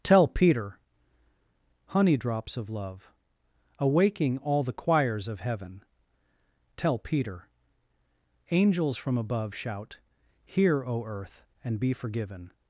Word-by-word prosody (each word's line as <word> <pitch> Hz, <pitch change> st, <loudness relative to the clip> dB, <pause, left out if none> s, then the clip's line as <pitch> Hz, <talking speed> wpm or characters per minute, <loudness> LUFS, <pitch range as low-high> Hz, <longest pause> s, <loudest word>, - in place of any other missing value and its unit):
"Tell 190 Hz, -4 st, +8 dB
Peter!" 120 Hz, -, +2 dB, 1.1 s
Honey 190 Hz, -6 st, +4 dB
drops 115 Hz, -1 st, -5 dB
of 110 Hz, -3 st, -7 dB
love, 95 Hz, -3 st, -9 dB, 0.7 s
Awaking 155 Hz, -2 st, +3 dB
all 145 Hz, +1 st, +1 dB
the 125 Hz, -2 st, -4 dB
choirs 130 Hz, -11 st, +1 dB
of 110 Hz, -4 st, -7 dB
heaven! 100 Hz, -5 st, -7 dB, 0.9 s
"Tell -, -, 0 dB
Peter" 110 Hz, -, -4 dB, 1.0 s
angels 175 Hz, -, +3 dB
from 130 Hz, +1 st, -2 dB
above 110 Hz, -2 st, -4 dB
Shout, 110 Hz, -3 st, -8 dB, 0.5 s
"Hear, 180 Hz, -8 st, +2 dB
O 120 Hz, -2 st, -4 dB
earth, 100 Hz, -4 st, -11 dB, 0.2 s
and 115 Hz, -3 st, -3 dB
be 130 Hz, 0 st, +1 dB
forgiven!" 105 Hz, -7 st, -8 dB
120 Hz, 115 wpm, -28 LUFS, 105-150 Hz, 1.1 s, Tell